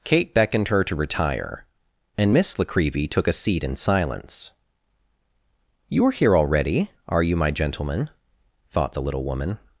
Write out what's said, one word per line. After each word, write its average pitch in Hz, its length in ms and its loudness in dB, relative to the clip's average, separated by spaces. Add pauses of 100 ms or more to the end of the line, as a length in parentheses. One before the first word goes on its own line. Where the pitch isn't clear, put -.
Kate 170 300 0
beckoned 110 360 2
her 98 160 2
to 85 120 -4
retire, 71 680 -4 (500)
and 104 200 4
Miss 170 260 2
La 92 60 0
Creevy 76 440 0
took - 180 0
a 87 60 2
seat 85 320 0
in - 120 -4
silence. - 760 -2 (1400)
'You - 180 2
are 262 40 4
here 120 260 4
already, 76 540 2 (180)
are 85 140 2
you, 85 140 2
my 78 140 2
gentleman?' 73 600 -4 (580)
thought - 240 -2
the 71 100 -6
little 67 220 -4
woman. 69 340 -4 (220)